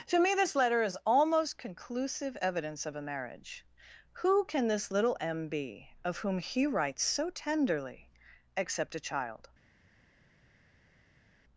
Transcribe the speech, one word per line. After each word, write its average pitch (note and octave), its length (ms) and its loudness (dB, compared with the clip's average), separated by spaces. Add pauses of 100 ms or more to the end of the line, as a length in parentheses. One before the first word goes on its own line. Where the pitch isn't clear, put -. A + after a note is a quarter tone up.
To F4 100 4
me F4+ 160 6
this G4 220 2
letter A#3+ 260 4
is G3 240 0
almost D#4 540 4
conclusive B3+ 800 -6
evidence D#3 460 -2
of D3 100 -6
a D3 60 -4
marriage. C#3 640 -8 (480)
Who F#4+ 320 4
can B3 240 0
this G#3 220 0
little G#3+ 280 2
M. D#3+ 300 -2
be, C#3 420 -6 (140)
of F3 140 -2
whom G3 200 0
he B3+ 280 0
writes F3 360 0
so E4 280 -2
tenderly, F3+ 760 -2 (460)
except F3 400 -4
a D#3 60 -4
child? B2 480 -6 (2000)